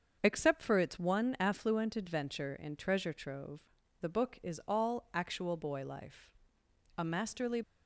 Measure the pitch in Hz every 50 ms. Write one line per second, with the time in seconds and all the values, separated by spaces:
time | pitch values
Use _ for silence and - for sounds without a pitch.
0 | _ _ _ _ - 208 - - - 320 320 - - - 220 190 175 - - -
1 | 175 175 185 208 233 254 262 - 185 196 202 - - 220 220 220 220 220 - 226
2 | 190 175 170 156 143 143 - - 143 139 135 - - 151 147 - - - 190 196
3 | - 175 147 - - 143 135 139 143 147 147 151 - _ _ _ _ _ _ _
4 | - 165 170 214 254 240 - - - 180 160 151 - - 202 220 226 233 240 240
5 | - _ - 170 175 - - - 185 175 175 160 156 147 143 135 135 139 139 139
6 | - - - - - - _ - - _ _ _ _ _ _ _ _ _ - -
7 | 170 165 165 175 220 220 - - 247 240 240 233 220 _ _ _ _